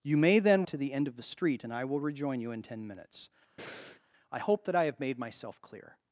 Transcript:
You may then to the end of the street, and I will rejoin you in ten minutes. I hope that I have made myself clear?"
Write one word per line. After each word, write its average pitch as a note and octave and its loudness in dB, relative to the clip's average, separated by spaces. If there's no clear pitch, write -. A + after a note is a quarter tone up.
You D3 2
may F3 8
then G3 6
to D#3 -8
the C#3 -2
end C#3+ 0
of A#2+ -8
the A#2+ -14
street, C#3+ -2
and A#2 -8
I B2 -4
will C#3+ -2
rejoin C#3+ -4
you A#2 -6
in A2 -8
ten A2 -10
minutes. F#2 -14
I - -8
hope G#3 0
that F3 -2
I E3+ 4
have D3 -2
made C3 -4
myself A2+ -10
clear?" - -20